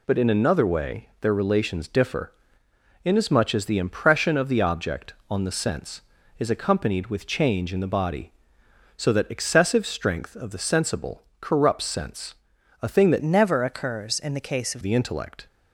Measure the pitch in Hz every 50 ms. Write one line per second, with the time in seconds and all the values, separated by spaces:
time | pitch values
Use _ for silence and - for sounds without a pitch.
0 | _ - 135 117 123 117 107 104 113 147 190 175 123 90 85 78 71 65 57 55
1 | - _ _ _ - 107 104 101 101 98 104 107 104 - - 85 78 - - 131
2 | 127 - - - - - _ _ _ _ _ _ _ _ _ _ _ _ _ _
3 | _ 175 196 220 214 - 147 120 110 - - 107 95 - 107 98 90 92 - -
4 | - 156 156 - - 175 156 139 131 135 131 113 98 87 85 82 - 82 73 -
5 | - - - _ _ _ 104 98 95 92 - - - 117 82 - - - - -
6 | _ _ _ _ _ _ _ - 120 113 113 - - - 196 190 - 113 98 92
7 | 92 - 107 95 - - - - 160 131 104 92 90 87 98 92 95 95 101 98
8 | 92 87 78 67 - - _ _ _ _ _ _ _ _ _ _ _ _ _ -
9 | - 135 110 107 101 - 113 - - - - 160 175 - - 233 202 - - -
10 | - 101 87 80 - - - 214 147 101 98 113 - - 165 160 156 - - 85
11 | 76 65 - - _ _ _ _ - - 165 147 143 139 - - - - - -
12 | 73 - - - - - - _ _ _ _ _ _ _ _ _ - 113 - 196
13 | 196 185 143 - 143 156 175 202 220 185 170 127 123 131 - - - 131 117 110
14 | 101 104 - - - 151 139 139 - - - 127 117 - - 120 110 98 110 123
15 | 120 - - 71 - - - - - _ _ _ _ _